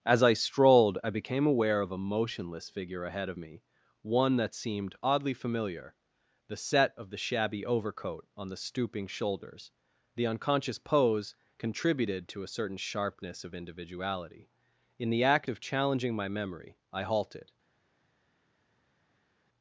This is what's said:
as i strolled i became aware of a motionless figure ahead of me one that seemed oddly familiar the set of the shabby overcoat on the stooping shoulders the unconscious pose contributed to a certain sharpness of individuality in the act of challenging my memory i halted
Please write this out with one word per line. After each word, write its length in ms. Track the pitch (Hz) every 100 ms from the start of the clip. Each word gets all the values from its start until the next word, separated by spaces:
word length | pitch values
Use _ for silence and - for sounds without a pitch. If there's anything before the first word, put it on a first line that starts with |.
as 180 | 113 120
i 100 | 123
strolled 640 | 110 - - 135 127 107 92
i 60 | 113
became 340 | 104 - 131
aware 340 | 151 127 110 104
of 120 | 95
a 60 | 92
motionless 720 | 98 107 117 - 87 82 -
figure 360 | - 90 90
ahead 240 | 87 95 95
of 100 | 87
me 260 | 80 - _ _ _ _
one 340 | 107 120 131 127
that 180 | 107
seemed 400 | - 117 104 98 -
oddly 300 | 131 139 139
familiar 640 | 123 123 117 104 82 67 _ _ _ _ _ _
the 80 |
set 380 | 107 - 139 135 -
of 140 | 101
the 60 | 98
shabby 500 | - 117 107 101 98
overcoat 580 | 120 104 - 95 82 _ -
on 100 | 95
the 100 | 92
stooping 520 | - - 117 110 98
shoulders 640 | - 107 95 - - - _ _ _ _
the 100 | -
unconscious 540 | 117 113 - 139 131 113
pose 560 | - 151 123 107 101 - _ _
contributed 720 | 117 104 165 147 107 95 87
to 160 | 101
a 80 | 95
certain 240 | - 104 95
sharpness 680 | - 107 101 - 92 80
of 100 | 90
individuality 960 | 87 87 85 87 90 95 95 82 - - _ _ _ _ _
in 100 | 117
the 140 | 113
act 260 | 127 151 -
of 120 | 110
challenging 540 | - 135 139 135 123
my 140 | 110 98
memory 480 | 104 98 82 - - _
i 120 | 95
halted 480 | 98 110 98 - - _ _ _ _ _ _ _ _ _ _ _ _ _ _ _ _ _ _ _ _ _